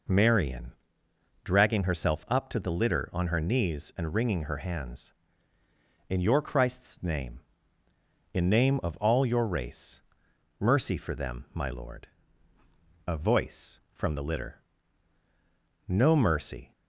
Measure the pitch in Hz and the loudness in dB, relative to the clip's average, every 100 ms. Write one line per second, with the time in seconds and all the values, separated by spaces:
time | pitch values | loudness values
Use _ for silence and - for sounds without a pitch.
0 | - 95 113 113 71 65 62 - _ _ | 2 4 6 4 0 -4 -10 -16 _ _
1 | _ _ _ _ - 95 104 107 95 87 | _ _ _ _ 2 4 4 4 0 2
2 | 90 78 - 131 - 110 92 85 113 80 | 0 0 0 -2 -2 -4 -2 0 2 0
3 | - 90 87 82 80 127 95 76 - - | -2 -2 0 0 0 0 0 -2 -6 -6
4 | 82 95 120 92 76 69 87 85 64 62 | -4 -2 0 -2 -4 -6 -4 -6 -6 -10
5 | - _ _ _ _ _ _ _ _ _ | -14 _ _ _ _ _ _ _ _ _
6 | _ 92 90 139 147 139 127 - - - | _ 0 2 2 2 0 0 -2 -8 -6
7 | 90 76 64 60 _ _ _ _ _ _ | -4 -4 -6 -12 _ _ _ _ _ _
8 | _ _ _ 95 87 107 131 107 85 - | _ _ _ 0 2 4 2 0 -4 -2
9 | 107 123 131 120 113 80 60 - - - | 0 2 2 0 0 -2 -4 -8 -8 -10
10 | _ _ _ _ _ _ 104 135 - 85 | _ _ _ _ _ _ 2 2 2 -2
11 | - 71 65 62 - - 69 60 58 57 | -4 -6 -6 -6 -10 -6 -6 -6 -10 -14
12 | - _ _ _ _ _ _ _ _ _ | -18 _ _ _ _ _ _ _ _ _
13 | - 78 87 117 - - - - _ - | -4 -2 2 2 2 -8 -8 -10 _ -6
14 | 87 73 71 76 55 - _ _ _ _ | -4 -2 -2 -4 -6 -12 _ _ _ _
15 | _ _ _ _ _ _ _ _ - 92 | _ _ _ _ _ _ _ _ -2 4
16 | 139 160 101 76 - 62 - _ | 4 6 4 2 -2 -6 -14 _